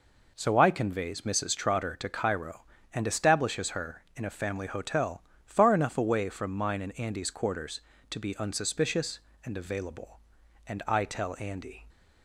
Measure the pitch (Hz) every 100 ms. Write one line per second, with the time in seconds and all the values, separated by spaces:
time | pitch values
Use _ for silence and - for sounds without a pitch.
0 | _ _ - - - 110 175 180 104 92
1 | 85 92 107 98 - - - 98 92 -
2 | 101 - 113 98 80 - - - - 123
3 | 110 - 156 160 123 - 92 98 82 -
4 | _ - 104 - 104 98 95 101 - 156
5 | 107 87 _ - _ - 220 196 139 -
6 | 110 113 98 - 98 98 104 101 95 -
7 | 113 98 90 - 107 87 76 - - -
8 | _ - 101 98 104 - 104 - 156 170
9 | 151 - _ _ - 98 87 98 90 80
10 | - - _ - - - - 101 - 110
11 | 101 - 95 90 104 95 82 - - -
12 | _ _